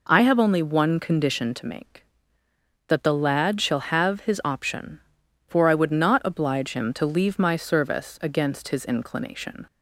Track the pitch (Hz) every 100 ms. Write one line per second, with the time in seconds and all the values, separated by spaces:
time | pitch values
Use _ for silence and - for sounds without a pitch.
0 | - 170 247 247 220 180 156 156 156 165
1 | - 165 143 - 117 120 120 - - -
2 | _ _ _ _ _ _ _ _ _ 156
3 | 156 147 147 143 170 208 - 143 - 160
4 | 185 202 - 202 147 135 - - - 156
5 | _ _ _ _ _ 170 165 156 156 151
6 | 170 262 - 170 147 135 131 127 117 -
7 | 151 160 196 196 180 165 - 160 143 -
8 | - - 160 143 143 139 - 135 - 120
9 | - 127 - - - - - _